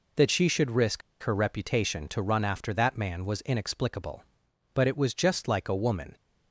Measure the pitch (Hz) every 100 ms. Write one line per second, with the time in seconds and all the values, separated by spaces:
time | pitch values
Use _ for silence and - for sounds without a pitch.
0 | _ - - - 175 - 139 117 110 -
1 | - _ - 101 104 104 - 120 101 85
2 | 76 - 98 110 101 95 - 101 120 117
3 | 98 85 95 107 - 120 - - 127 -
4 | 76 - _ _ _ _ _ - 131 135
5 | 135 - 175 - - 101 - 95 117 95
6 | - - _ _ _